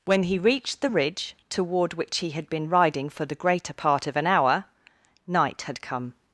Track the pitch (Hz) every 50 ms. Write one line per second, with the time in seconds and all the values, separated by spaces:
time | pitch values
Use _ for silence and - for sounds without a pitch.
0 | _ 190 190 196 185 175 190 180 175 226 269 269 - - - - - 277 226 165
1 | 139 151 185 - - - - _ _ _ - - 185 170 180 180 175 170 170 165
2 | - - - - 180 165 143 165 160 _ 160 156 156 160 175 180 175 160 147 143
3 | 135 151 - - 156 139 151 _ - 180 180 180 - - - - - 156 143 135
4 | - 151 127 151 151 175 190 170 139 127 139 185 202 _ _ _ _ _ _ _
5 | _ _ _ _ _ - 175 175 147 135 - - - - 131 _ - - 135 123
6 | 123 120 - _ _ _